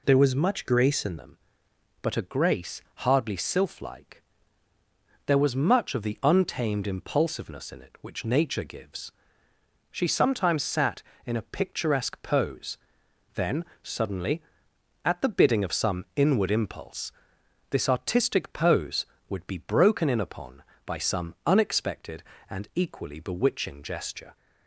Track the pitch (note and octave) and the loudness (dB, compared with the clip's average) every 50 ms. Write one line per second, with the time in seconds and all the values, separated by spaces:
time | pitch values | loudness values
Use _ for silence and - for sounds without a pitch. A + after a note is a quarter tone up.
0 | _ - C3+ C3 C#3 C3 B2+ C3 D#3+ F#3+ G3+ - - - B2 B2 B2+ C#3+ C#3+ - | _ 6 6 6 6 4 4 0 0 0 -2 -4 -2 0 2 4 4 4 2 0
1 | - G2+ F2 D#2 - - - _ _ _ _ _ _ _ _ _ _ _ _ _ | -4 -4 -6 -6 -10 -16 -20 _ _ _ _ _ _ _ _ _ _ _ _ _
2 | - B2 - A#2 F#2+ _ - C3 D#3+ F#3 D3+ F#2 F2 - - - _ _ _ - | -6 -2 -2 -2 -6 _ -2 0 2 2 2 0 -4 -10 -14 -14 _ _ _ -2
3 | - B2+ C3+ C3+ A#2 A2 G2+ F2+ - - - F#3+ G3 - - - - B1 B1 C2 | 2 4 4 4 2 -2 -6 -4 -4 -2 0 0 0 0 -4 -10 -10 -10 -10 -12
4 | - _ - - _ _ _ _ _ _ _ _ _ _ _ _ _ _ _ _ | -18 _ -20 -20 _ _ _ _ _ _ _ _ _ _ _ _ _ _ _ _
5 | _ _ _ _ _ - C#3+ C#3 C#3+ C#3 A#2+ C3 C#3+ F#3 A#3+ B3 - - - A#2+ | _ _ _ _ _ 2 4 4 4 2 2 2 2 4 4 2 2 -2 -4 -2
6 | G2+ G#2+ G2+ _ - C#3+ F3 F#3+ F#3 - - - A#2+ A2 G#2 G#2 F#2+ G2+ F#2+ F2+ | -2 -2 -4 _ 2 4 4 4 4 2 -2 -2 -2 0 0 0 -2 -2 -4 -6
7 | _ - - C#3 E3 D#3+ - - F#2 - D2 D2+ - - - C2+ C2 - - - | _ -2 0 0 0 0 -2 -8 -10 -10 -10 -12 -12 -14 -14 -16 -16 -20 -20 -16
8 | - - F2 - - A2 A#2+ C#3+ E3 C#3 - G#2+ E2 D2+ - C#2+ C2+ - - - | -16 -12 -12 -8 -2 2 2 2 2 2 -2 -6 -6 -6 -10 -14 -14 -14 -14 -14
9 | - - _ _ _ _ _ _ _ _ _ _ _ _ _ _ _ _ - - | -14 -14 _ _ _ _ _ _ _ _ _ _ _ _ _ _ _ _ -4 -4
10 | F3+ E3 - - - C4+ C4 - - F3 E3 D3+ - - - D#3 C#3+ A#2+ - - | -2 -2 2 2 2 2 4 2 2 2 2 2 -2 -2 0 0 0 0 -2 -6
11 | _ - - _ _ - A#2 A2+ - _ - - F#3+ - _ - - D#3 D3 C3+ | _ -20 -20 _ _ -4 -4 -4 -4 _ -4 -4 -4 -4 _ -2 0 2 0 0
12 | B2+ - - _ - - D3 C#3 G#2 D2 C2+ - - - - _ _ _ _ _ | 0 -4 -10 _ -4 0 2 2 2 0 -6 -10 -12 -14 -14 _ _ _ _ _
13 | _ _ _ _ _ _ _ - F#2+ F2+ A#2 D#3+ E3+ - - _ _ - - - | _ _ _ _ _ _ _ -2 -2 0 0 -2 -4 -8 -18 _ _ -12 -4 -2
14 | A2+ G2+ G2+ F#2 F2 G2 D#3 E3 _ _ _ _ _ _ _ _ _ _ _ _ | -2 -2 -2 -2 0 -2 -2 -4 _ _ _ _ _ _ _ _ _ _ _ _
15 | _ D#3+ F3+ _ - B3 F#3 - E3 A#2+ A#2 G#2 G2+ F2+ - - - G#2+ F#2 F2+ | _ -2 0 _ -2 -2 4 4 4 6 6 2 0 -2 -2 -2 0 0 0 -2
16 | F2+ _ _ - C#3 D3+ C#3 A2 G2 F2 G#2 A2+ A2 - - D2 C2 - - - | -6 _ _ 2 4 4 4 2 2 2 2 0 0 -2 -6 -14 -14 -12 -12 -12
17 | - - _ _ _ _ _ _ _ _ _ _ _ _ - B2+ - - B2+ - | -12 -12 _ _ _ _ _ _ _ _ _ _ _ _ -2 -2 2 0 0 0
18 | _ - - A#3+ - - - F#3 - - _ - D#3+ F3 D#3 G2 D2+ C#2 - - | _ 0 0 0 0 2 -2 -2 -2 -2 _ 0 2 4 4 4 0 -4 -8 -8
19 | - _ _ _ _ _ G2 F#2 - - G2 E2+ - - G#2 B2 E3+ G#3+ G#3+ - | -8 _ _ _ _ _ -6 -6 -4 -6 -8 -8 -4 0 2 4 4 4 4 2
20 | E3 C#3+ B2+ A2+ G2 - - - C#2 B1+ B1+ C2+ - _ _ _ _ - E2+ E2 | 0 2 2 0 0 -2 -6 -12 -12 -14 -16 -20 -20 _ _ _ _ -8 -6 -4
21 | - - - F2+ E2+ E2+ - _ _ C#3 F3+ G#3+ A3 - - - - G2 D#2+ _ | -4 -2 -2 -2 -4 -6 -10 _ _ 2 4 4 2 2 -2 -2 -2 -4 -6 _
22 | - - D#2+ E2 - - - - - _ F#2+ F#2+ G2+ - _ F3 F3+ - - - | -10 -12 -12 -12 -12 -18 -20 -20 -14 _ -8 -8 -8 -4 _ -2 -2 -2 -2 -10
23 | - D2+ D2 D#2 D#2 - F2+ F2+ A2+ C3+ - - - - C#2+ D2 C#2+ - F2+ E2 | -10 -8 -8 -8 -6 -6 -2 0 0 0 0 -2 -8 -8 -8 -12 -8 -8 -8 -6
24 | - - - - - - - _ _ _ _ _ _ | -8 -10 -12 -12 -16 -16 -20 _ _ _ _ _ _